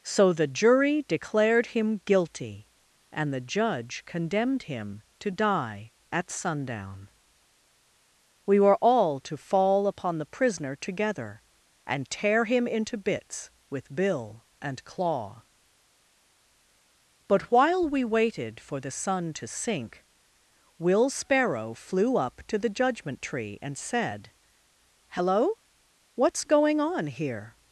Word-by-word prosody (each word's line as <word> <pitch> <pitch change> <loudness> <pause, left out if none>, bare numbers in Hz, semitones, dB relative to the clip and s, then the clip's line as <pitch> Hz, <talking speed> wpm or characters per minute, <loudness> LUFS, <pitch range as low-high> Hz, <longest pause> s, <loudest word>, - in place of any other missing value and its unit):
So 190 -3 +5
the 160 -2 +1
jury 265 - +4
declared 215 +8 +3
him 220 -3 -1
guilty, 140 - 0 0.4
and 150 -2 -3
the 130 - -4
judge 125 - -2
condemned 215 +10 -1
him 105 -7 -9 0.2
to 205 - -3
die 160 - -1 0.2
at 170 +3 -2
sundown. 115 - -6 1.4
We 200 0 +6
were 200 0 +7
all 220 - +5
to 155 +3 -9
fall 195 +5 +3
upon 180 -4 -3
the 150 - -6
prisoner 160 - -1
together, 175 - -5 0.4
and 135 -3 -4
tear 215 +3 +2
him 240 +1 +2
into 225 0 -3
bits 200 - -5 0.2
with 140 0 -9
bill 120 - -2 0.2
and 140 -3 -8
claw; 160 - -4 1.8
but 200 -1 +2
while 315 +8 +5
we 280 -3 0
waited 220 - 0
for 140 -2 -8
the 135 0 -9
sun 180 -1 -3
to 115 - -9
sink 125 - -5 0.7
Will 195 +10 +4
Sparrow 235 - +1
flew 200 - 0
up - - -4
to 220 - -2
the 235 +3 -1
Judgment 225 - -2
Tree 105 -4 -7
and 140 0 -9
said: 185 - -4 0.8
"'Hello! 195 - +2 0.6
What's 300 +8 +2
going 300 0 +4
on 295 - -1
here?' 115 -5 -7
185 Hz, 125 wpm, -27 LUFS, -, 1.8 s, were